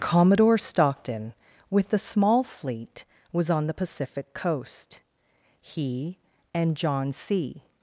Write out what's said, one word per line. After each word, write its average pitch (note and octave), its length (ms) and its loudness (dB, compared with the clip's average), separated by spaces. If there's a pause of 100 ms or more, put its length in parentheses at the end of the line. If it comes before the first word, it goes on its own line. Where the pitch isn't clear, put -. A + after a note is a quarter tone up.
Commodore G3+ 560 6
Stockton B2 720 -2 (380)
with G3 240 0
a G#3 60 0
small G#3+ 440 2
fleet A#2 600 -10 (260)
was E3+ 200 -2
on D3+ 160 0
the D#3 60 -4
Pacific - 600 -8
coast. - 680 -6 (600)
He C#3+ 560 -6 (380)
and E3 220 0
John C#3 360 -2
C. - 520 -6 (180)